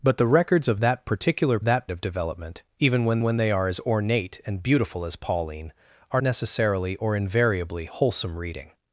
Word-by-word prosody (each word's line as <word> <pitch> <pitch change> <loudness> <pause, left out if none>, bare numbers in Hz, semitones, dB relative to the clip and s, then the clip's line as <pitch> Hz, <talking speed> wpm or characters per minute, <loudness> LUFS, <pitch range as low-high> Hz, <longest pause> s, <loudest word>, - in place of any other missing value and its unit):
But 130 - +3
the 120 - +4
records 165 +2 +4
of 115 -3 +1
that 125 +1 +1
particular 150 -9 +1
that 120 -1 +1
of 90 -1 -7
development, 85 -3 -6 0.2
even 125 -5 +3
when 115 0 +1
when 115 0 +1
they 110 -1 +2
are 95 -2 +1
as 90 - -2
ornate 110 -3 -1
and 100 -3 -6
beautiful 125 -9 +1
as 85 0 -4
Pauline, 80 -3 -5 0.4
are 130 - +2
necessarily 110 -7 +1
or 110 0 -2
invariably 95 -5 0
wholesome 85 0 -1
reading. 85 -2 -10
105 Hz, 175 wpm, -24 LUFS, 90-120 Hz, 0.4 s, the